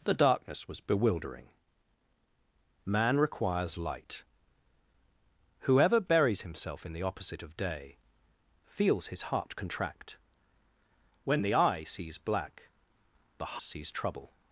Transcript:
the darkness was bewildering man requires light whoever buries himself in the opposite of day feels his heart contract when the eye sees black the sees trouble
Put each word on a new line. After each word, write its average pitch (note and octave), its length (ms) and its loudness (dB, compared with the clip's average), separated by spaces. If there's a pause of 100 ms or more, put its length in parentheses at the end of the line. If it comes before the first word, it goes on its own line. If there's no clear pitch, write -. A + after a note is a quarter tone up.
the G3+ 120 2
darkness - 520 2
was - 120 -8
bewildering E2+ 640 0 (1400)
man A2+ 320 2
requires F2+ 580 0
light D2+ 460 -6 (1400)
whoever D#3+ 340 6
buries D#3 420 4
himself E2 460 -8
in E2 60 -8
the E2 100 -4
opposite F2+ 400 -6
of D#2+ 120 -14
day D2+ 420 -6 (680)
feels C#3+ 420 0
his - 220 -6
heart - 260 -2
contract - 600 -6 (1040)
when C#3+ 200 2
the G2+ 100 2
eye A#2+ 300 2
sees D#2+ 340 -8
black - 540 -4 (640)
the - 240 -8
sees - 300 -8
trouble D2+ 420 -4 (180)